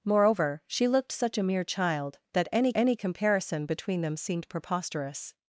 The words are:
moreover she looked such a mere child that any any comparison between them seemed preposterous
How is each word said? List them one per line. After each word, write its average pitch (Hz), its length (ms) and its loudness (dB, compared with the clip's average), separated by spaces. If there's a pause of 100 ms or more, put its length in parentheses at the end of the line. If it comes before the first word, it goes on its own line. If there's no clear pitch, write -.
moreover 202 600 4
she - 220 0
looked 262 240 2
such - 260 -2
a 208 60 0
mere 185 200 0
child 156 560 -2 (140)
that 175 180 0
any 247 220 2
any 240 220 2
comparison 190 680 0
between 165 360 -2
them 156 140 -2
seemed 170 320 -4
preposterous 156 880 -6 (180)